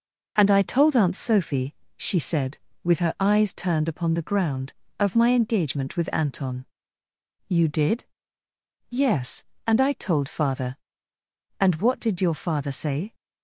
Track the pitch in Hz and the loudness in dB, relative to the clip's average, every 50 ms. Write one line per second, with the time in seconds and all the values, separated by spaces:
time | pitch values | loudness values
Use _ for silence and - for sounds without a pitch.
0 | _ _ _ _ _ _ _ 214 202 196 202 196 196 - - 254 294 311 277 247 | _ _ _ _ _ _ _ 2 4 6 4 2 2 2 2 2 2 4 4 2
1 | 196 175 175 - - - 220 202 170 - 143 131 127 139 _ _ - - _ - | 2 2 0 -2 0 2 2 0 2 0 -2 -2 -2 -4 _ _ -20 -20 _ -6
2 | - - - 170 - - - 147 135 131 - _ _ - - - _ 175 175 - | -4 0 0 0 0 2 0 0 -2 -2 -6 _ _ -20 -20 -6 _ 0 0 2
3 | 175 165 - - 190 202 208 214 214 202 - - - 185 165 156 156 165 156 - | 0 -2 -2 0 0 2 2 2 2 0 -2 -4 -2 0 0 0 0 -2 -4 -2
4 | 170 165 160 165 165 - 202 202 180 156 135 131 131 135 - _ - - _ - | -2 -2 -2 -2 -2 -2 -2 -2 0 -2 -2 -4 -6 -8 -12 _ -20 -20 _ -2
5 | 202 196 - 233 233 240 247 254 226 - 226 196 165 143 - 139 135 135 - 175 | -2 0 2 2 2 2 2 0 0 0 0 -2 0 -2 -2 -4 -4 -4 -4 -4
6 | 165 - - 165 156 143 - - 139 131 127 127 127 _ _ _ _ _ _ _ | -4 -2 -2 -2 -2 -2 -4 -4 -6 -6 -6 -8 -10 _ _ _ _ _ _ _
7 | _ _ _ _ _ _ _ _ _ _ 175 170 165 156 - - 147 151 220 - | _ _ _ _ _ _ _ _ _ _ 0 2 2 2 0 0 0 0 0 -2
8 | - _ _ _ _ _ _ _ _ _ _ _ _ _ _ _ _ _ 240 247 | -6 _ _ _ _ _ _ _ _ _ _ _ _ _ _ _ _ _ -2 0
9 | 277 262 190 135 123 - - - - _ - - _ - 226 220 262 277 285 _ | 0 2 0 0 -2 -4 -6 -8 -10 _ -20 -8 _ 0 2 2 2 0 0 _
10 | - - 170 147 143 - - - 151 139 135 - 131 127 131 _ _ _ _ _ | -2 0 0 0 0 -4 -2 -2 -2 -2 -2 -2 -4 -6 -6 _ _ _ _ _
11 | _ _ _ _ _ _ _ _ _ _ _ _ 196 185 156 156 185 240 - - | _ _ _ _ _ _ _ _ _ _ _ _ 2 2 2 2 0 0 0 0
12 | - 233 190 - 185 170 160 - - 175 160 147 139 143 135 - - 151 139 143 | -2 -4 -2 0 0 -2 -2 -2 -4 -2 -2 -2 -2 -4 -4 -2 -2 -2 -2 -2
13 | 185 220 _ _ _ _ _ _ | -4 -8 _ _ _ _ _ _